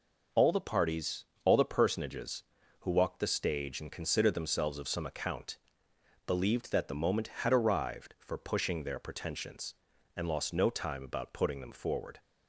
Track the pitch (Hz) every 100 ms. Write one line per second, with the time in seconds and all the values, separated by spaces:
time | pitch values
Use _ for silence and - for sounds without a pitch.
0 | _ _ _ - 139 185 - 104 85 80
1 | 80 - - _ - 110 135 - 113 -
2 | 71 67 60 - _ _ _ _ 92 87
3 | 90 _ 104 - 85 73 71 - 76 -
4 | 82 - 107 87 78 - 78 71 69 -
5 | 76 - 92 67 - - _ _ _ _
6 | _ _ - 92 98 120 - 95 - 73
7 | 85 104 110 - 120 127 110 90 64 57
8 | - - - 80 - 104 - 85 69 67
9 | - - 82 78 - - - - _ _
10 | _ - 87 76 - 85 98 - 82 69
11 | 67 67 64 - - 69 62 - 82 71
12 | 50 - _ _